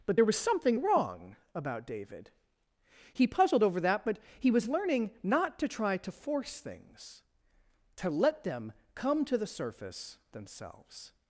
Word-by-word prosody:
But 200 - 0
there 230 - +7
was 215 - +3
something 290 - +2
wrong 410 +5 +1 0.2
about - - -6
David. - - -11 0.8
He 255 -1 +5
puzzled 355 -10 +4
over 185 -3 +3
that, 190 +3 +2
but 220 -3 -1 0.2
he 260 -1 +4
was 235 -1 +2
learning 285 - 0
not 310 - +1
to 295 - -1
try 205 -4 -1
to 190 +1 -9
force 285 +5 -5
things, - - -16 0.7
to 185 - -3
let 300 - +2
them 110 -3 -7 0.2
come 290 +3 0
to 245 - +1
the 215 - -4
surface - - -9
themselves. - - -15
245 Hz, 155 wpm, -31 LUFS, 200-295 Hz, 0.8 s, there